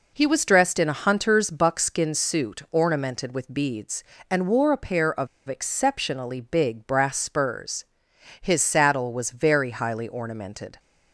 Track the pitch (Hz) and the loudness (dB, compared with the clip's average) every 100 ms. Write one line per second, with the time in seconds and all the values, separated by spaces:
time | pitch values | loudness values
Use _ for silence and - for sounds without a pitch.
0 | _ - 294 311 - 190 180 - 156 139 | _ 0 2 2 6 6 6 2 0 0
1 | 202 202 - 214 208 147 165 - - - | 0 0 2 2 0 2 0 2 -4 0
2 | 160 151 - 165 113 - - 165 170 151 | -2 -2 -2 -2 -2 -6 -2 0 2 0
3 | 135 123 123 131 - 131 143 110 101 - | -2 -6 -6 -8 -6 -4 -4 -4 -8 -10
4 | _ - - 185 185 240 294 277 - 175 | _ -20 -4 -2 2 2 2 0 0 0
5 | 160 - 131 _ - 131 - - 269 269 | 0 -2 -6 _ -10 -8 -6 0 0 0
6 | - 135 123 127 120 165 135 113 - 135 | -6 -6 -6 -8 -2 0 0 -2 -2 0
7 | 135 - - 151 135 104 90 - - _ | 0 -2 -4 -2 -2 -4 -10 -12 -12 _
8 | _ _ - - - 165 - 160 143 139 | _ _ -20 -10 -2 0 2 4 4 4
9 | 123 120 120 120 156 147 127 113 117 113 | -2 -4 -8 0 2 4 0 -4 -4 -4
10 | 117 123 117 110 98 104 110 - _ _ | -6 -8 -8 -8 -10 -12 -14 -16 _ _
11 | _ | _